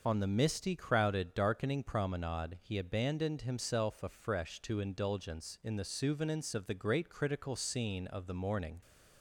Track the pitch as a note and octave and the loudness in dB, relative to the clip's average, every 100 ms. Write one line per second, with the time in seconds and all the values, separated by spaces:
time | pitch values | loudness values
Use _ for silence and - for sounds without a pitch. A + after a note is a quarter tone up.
0 | A#2+ G#2+ G2 G2+ D#3 - F#3+ F3 - A#2 | 2 2 4 6 4 2 -4 -4 2 6
1 | G#2 G2 F2 G#2+ G2+ A2+ C3+ C#3 - A#2 | 6 4 0 2 2 2 0 -2 0 0
2 | F#2+ F2+ E2+ E2 D#2+ F2 - G#2 F2+ A2 | 2 0 0 -2 -4 -8 -4 -4 0 0
3 | C3 D3+ D#3 D3+ A#2+ B2 - A#2 G#2+ - | 0 0 -2 -2 -4 -4 0 0 0 -2
4 | - - - F#2+ F2 - - G#2 G2 F#2+ | -10 -6 -2 -2 -2 -10 -2 -2 -2 0
5 | G2+ G2+ E2+ D#2+ - - A2+ G#2+ F#2+ - | 0 0 -4 -8 -8 -8 -4 -2 -2 0
6 | C3+ D3 D#3 D#3 D3 A2+ F#2 G2 G#2 C#3 | 0 2 0 0 -2 -4 -4 -2 2 2
7 | - - D3 C#3+ - A#2+ - B2 A2 F#2+ | 0 -2 -2 0 -4 -4 -2 -2 -2 -2
8 | F#2 G2 F2+ F2+ F#2+ G#2+ D#2+ F2 - - | -4 -6 -4 -2 0 0 -2 -8 -16 -20
9 | - - | -20 -20